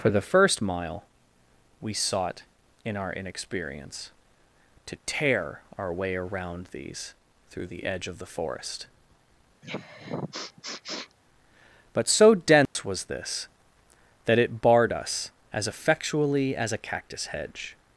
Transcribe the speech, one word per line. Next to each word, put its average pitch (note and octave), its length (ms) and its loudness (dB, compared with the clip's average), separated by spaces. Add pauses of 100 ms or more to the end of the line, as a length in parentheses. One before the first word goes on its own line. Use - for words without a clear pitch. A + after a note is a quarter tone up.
For A#2 80 4
the G2+ 100 2
first F#3 440 4
mile F2 400 -4 (760)
we A2 140 -6
sought, - 480 -2 (420)
in G#2 140 -4
our F#2+ 160 -4
inexperience, E2 960 -8 (800)
to - 180 -10
tear A2+ 540 0 (180)
our F#2 160 -4
way F#2+ 220 -2
around F2+ 560 -6
these - 420 -12 (380)
through F2+ 160 -8
the F2 180 -12
edge F#2 220 -4
of F2+ 100 -10
the G2 80 -12
forest. - 600 -8 (3000)
But A#2 140 0
so G#3+ 260 10
dense D3+ 500 6
was F#2+ 200 -4
this - 420 -8 (800)
that A2+ 100 6
it A#2 240 2
barred A#2 320 6
us - 380 -6 (200)
as G#2+ 160 -2
effectually C#3+ 880 0
as A2+ 180 -2
a G#2+ 40 -2
cactus - 560 -8
hedge. - 420 -10 (220)